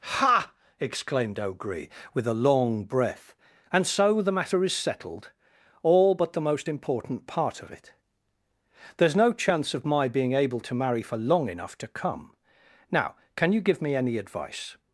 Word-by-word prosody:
"Ha!" - - +3 0.3
exclaimed 125 -8 -3
O'Gree, 95 -3 -7 0.2
with - - -2
a 115 - +1
long 120 -3 +2
breath. 125 +4 -2 0.4
"And 180 +1 +4
so 205 +2 +4
the 195 -1 +1
matter 185 0 0
is 190 0 +1
settled?" - - -5 0.5
"All 185 +3 +7
but 175 -2 -1
the 170 - -2
most 150 +1 -1
important 145 -5 -5
part - - -3
of - - -17
it. - - -19 1.0
There's 170 0 +4
no 230 +2 +6
chance 170 -6 0
of 150 -1 -5
my 145 -3 +2
being 130 +1 0
able 135 -3 +1
to 125 - -9
marry 120 -2 0
for 115 +3 -7
long 135 +4 +2
enough 85 0 -10
to - - -9
come. - - -7 0.6
Now, - - 0 0.2
can 170 +2 +3
you 220 +1 +2
give 190 -3 +1
me 145 -2 -1
any 125 -3 0
advice? 100 -2 -9
145 Hz, 170 wpm, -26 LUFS, 120-180 Hz, 1.0 s, All